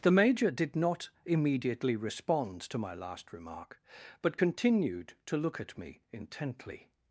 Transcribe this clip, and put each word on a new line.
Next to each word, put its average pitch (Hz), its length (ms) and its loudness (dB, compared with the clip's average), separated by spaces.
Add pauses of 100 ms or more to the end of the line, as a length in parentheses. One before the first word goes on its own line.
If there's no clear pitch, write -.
The 185 80 6
Major 214 400 6
did 151 260 -2
not 170 340 0 (160)
immediately 135 680 2
respond 107 680 -2
to - 160 -6
my 98 160 -4
last 90 400 -12
remark, 82 480 -14 (400)
but 170 160 0
continued 175 800 2 (100)
to 160 120 -2
look 156 220 -4
at - 160 -10
me 82 260 -12 (100)
intently. - 800 -10 (200)